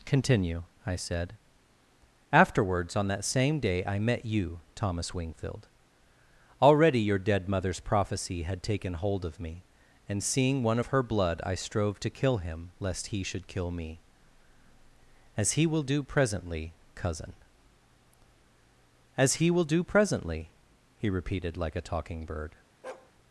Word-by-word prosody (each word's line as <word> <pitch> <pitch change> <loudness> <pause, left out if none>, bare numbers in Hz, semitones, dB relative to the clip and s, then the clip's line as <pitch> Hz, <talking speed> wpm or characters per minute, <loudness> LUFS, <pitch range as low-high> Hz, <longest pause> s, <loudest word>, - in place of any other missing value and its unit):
"Continue," 100 - +2 0.2
I 90 - -3
said. 90 +3 -5 1.0
"Afterwards 90 -1 +5
on 100 -1 +1
that 100 0 -2
same 135 +8 +3
day 90 -7 0
I 100 0 -2
met 120 +2 0
you, 90 -7 -3
Thomas 90 -5 -3
Wingfield. 80 -4 -9 0.9
Already 150 -1 +8
your 105 -2 +2
dead 100 -1 0
mother's 95 -3 -1
prophecy 90 -2 -1
had 90 +2 -6
taken 100 -4 -3
hold 100 +2 -3
of 80 -2 -8
me, 85 +2 -11 0.4
and 100 0 -3
seeing 130 +5 +2
one 115 +1 +2
of 120 - 0
her 135 -1 +3
blood 100 -8 0
I 90 - -2
strove 105 +2 -2
to 115 - -2
kill 130 +2 +1
him 85 -1 -10
lest 95 -4 -4
he 100 -5 -5
should 95 0 -6
kill 90 -3 -5
me." 80 -1 -9 1.3
"As 105 -1 +3
he 155 +3 +4
will 160 -1 0
do 140 +2 0
presently, 90 - -1 0.2
cousin." - - -6 1.8
"As 135 0 +6
he 165 +6 +4
will 175 0 +3
do 165 +3 +2
presently," 85 - +1 0.5
he 110 - -2
repeated 90 -1 -4
like 80 -3 -5
a - - -2
talking 80 -1 -7
bird. 80 +2 -10
95 Hz, 145 wpm, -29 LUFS, 85-120 Hz, 1.8 s, Already